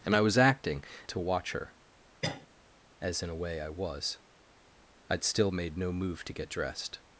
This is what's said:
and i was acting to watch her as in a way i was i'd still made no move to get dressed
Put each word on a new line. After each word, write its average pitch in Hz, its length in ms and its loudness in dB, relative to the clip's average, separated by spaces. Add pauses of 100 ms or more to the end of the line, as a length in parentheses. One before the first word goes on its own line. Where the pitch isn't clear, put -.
and 101 100 4
i 107 60 8
was 107 160 6
acting 127 460 4 (240)
to - 120 -6
watch 90 340 0
her - 220 -6 (1300)
as 87 220 -2
in 87 80 -6
a 82 60 -6
way 85 240 -4
i 78 100 -6
was 80 480 -6 (920)
i'd 92 160 -2
still 101 260 4
made 87 280 -4
no 92 120 0
move 90 340 -2
to - 80 -8
get - 180 -8
dressed - 500 -6 (180)